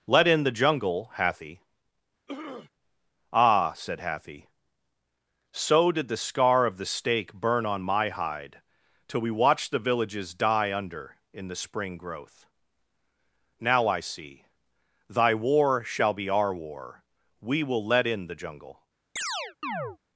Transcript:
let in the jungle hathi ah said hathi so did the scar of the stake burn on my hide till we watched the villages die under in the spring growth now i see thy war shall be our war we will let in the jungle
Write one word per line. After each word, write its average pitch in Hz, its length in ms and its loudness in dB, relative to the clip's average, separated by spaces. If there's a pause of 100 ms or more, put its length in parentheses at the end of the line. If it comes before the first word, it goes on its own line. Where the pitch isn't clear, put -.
let 151 200 6
in 160 160 4
the 135 80 2
jungle 110 600 0
hathi 85 460 -2 (1700)
ah 107 400 4
said - 260 -10
hathi 78 480 -10 (1040)
so 165 400 2
did 156 160 -4
the 110 100 -4
scar 127 500 2
of 101 100 -4
the 95 100 -8
stake 113 460 -4
burn 113 340 0
on 101 160 -2
my 101 280 0
hide 78 520 -8 (460)
till 123 120 -4
we 113 100 -2
watched 123 420 2
the 131 80 -2
villages 107 540 -2
die 107 380 2
under 85 440 -8 (160)
in 95 160 -12
the 90 80 -8
spring 98 400 -8
growth 82 500 -14 (1120)
now 120 300 4
i 92 100 2
see 73 460 -12 (640)
thy 117 260 4
war 131 480 4
shall 107 320 0
be 98 140 -6
our 101 260 2
war 73 480 -12 (380)
we 139 240 -2
will 123 200 -2
let 120 220 4
in 101 220 -2
the 87 80 -10
jungle 73 480 -14 (1300)